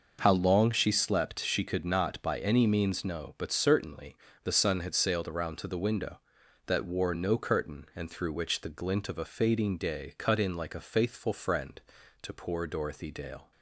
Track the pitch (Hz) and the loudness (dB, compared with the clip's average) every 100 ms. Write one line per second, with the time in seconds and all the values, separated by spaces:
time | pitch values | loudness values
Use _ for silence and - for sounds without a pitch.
0 | _ - 101 92 90 98 117 117 107 98 | _ 2 4 6 6 6 6 2 0 0
1 | - 95 80 - - - - 92 82 92 | 0 0 0 -4 -4 -2 -2 -4 0 0
2 | 85 - 80 67 82 120 113 104 101 92 | 0 -2 -4 -2 2 4 4 4 2 0
3 | 95 82 78 - 87 - - 151 82 87 | -4 -6 -8 -6 -4 2 4 4 2 -12
4 | - - - _ - - 104 92 87 - | -14 -16 -20 _ -2 2 2 2 -2 0
5 | 98 87 82 82 82 78 85 87 101 107 | 0 0 -2 -4 -4 -4 -6 -2 0 0
6 | 85 - _ _ _ _ - 90 87 90 | -4 -10 _ _ _ _ -2 -2 0 0
7 | 90 85 95 117 - 104 - 71 - - | 0 0 0 0 2 0 0 -12 -12 -10
8 | 82 - 87 78 82 - - 76 90 101 | -10 -4 -4 -2 -2 -4 -4 -4 -2 0
9 | 95 85 80 - 113 113 104 90 90 76 | -2 -6 -8 0 2 2 0 0 -2 -4
10 | 69 - - 110 98 85 80 85 - 110 | -8 -4 0 2 2 -2 -4 -8 -2 2
11 | 117 - 110 - - 82 69 - - - | 2 0 -4 -2 0 0 -2 -14 -20 -20
12 | - _ - - - 85 82 80 76 71 | -20 _ -14 -10 -4 -4 -2 -4 -4 -6
13 | 78 73 69 67 - _ | -8 -8 -10 -12 -16 _